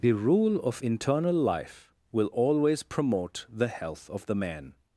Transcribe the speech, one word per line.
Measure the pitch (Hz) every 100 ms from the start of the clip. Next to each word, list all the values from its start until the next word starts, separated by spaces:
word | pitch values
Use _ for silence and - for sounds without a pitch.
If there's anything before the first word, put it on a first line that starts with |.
The | 120
rule | 107 110 196 220 208
of | 127 -
internal | 123 113 - 147 175
life | 175 120 82 - - - _ _
will | 113 104
always | - 127 151 147 151
promote | - - 143 101 90 - -
the | 110 120
health | - 82 78 -
of | 98 -
the | 101
man. | 92 80 67 - _